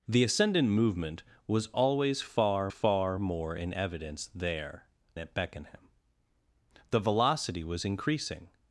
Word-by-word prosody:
The 120 +2 +5
ascendant 160 - +4
movement 95 -7 +1 0.2
was 110 +1 +1
always 135 +4 +2
far 100 -3 +1
far 95 -2 +1
more 85 -4 -3
in 85 +1 -5
evidence 80 -6 -5
there 80 -5 -5 0.3
at - - -11
Beckenham. - - -7 1.0
The - - +4
velocity 110 - +2
was 85 +2 -5
increasing. 150 +10 -3
100 Hz, 115 wpm, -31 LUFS, 85-120 Hz, 1.0 s, The